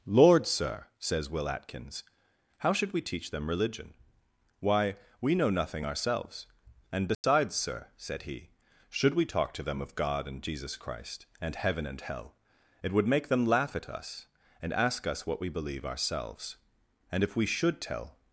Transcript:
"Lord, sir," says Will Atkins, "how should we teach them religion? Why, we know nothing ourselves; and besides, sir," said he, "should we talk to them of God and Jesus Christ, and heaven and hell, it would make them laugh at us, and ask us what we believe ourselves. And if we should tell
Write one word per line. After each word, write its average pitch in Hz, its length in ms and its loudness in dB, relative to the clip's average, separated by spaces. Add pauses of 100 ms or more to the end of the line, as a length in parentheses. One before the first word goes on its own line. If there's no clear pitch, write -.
"Lord, 170 400 10
sir," - 400 -4 (100)
says 78 320 -2
Will 76 180 -2
Atkins, 65 560 -8 (540)
"how 170 160 2
should 196 180 -2
we 180 120 -2
teach - 260 -6
them 76 200 -4
religion? 104 440 -2 (640)
Why, 101 360 2 (260)
we 143 140 2
know 156 160 4
nothing 80 340 0
ourselves; - 640 -4 (420)
and 95 200 -2
besides, 131 480 2
sir," - 400 -6
said - 260 -8
he, 67 280 -10 (380)
"should - 240 2
we 165 120 2
talk 80 300 0
to 76 80 -8
them 69 180 -4
of - 160 -8
God 71 280 0
and 67 160 -10
Jesus 71 360 -6
Christ, - 480 -12 (160)
and 82 160 -4
heaven 82 280 0
and 67 140 -8
hell, - 380 -10 (440)
it 92 120 -2
would 104 160 4
make 147 180 2
them 127 180 2
laugh 120 300 2
at - 140 -6
us, - 380 -12 (340)
and 87 100 -4
ask 120 340 0
us 76 220 -4
what 82 140 -2
we 90 80 -2
believe 73 360 -4
ourselves. 64 680 -6 (560)
And 95 100 2
if 98 140 2
we 113 100 4
should - 360 0
tell - 380 -8 (140)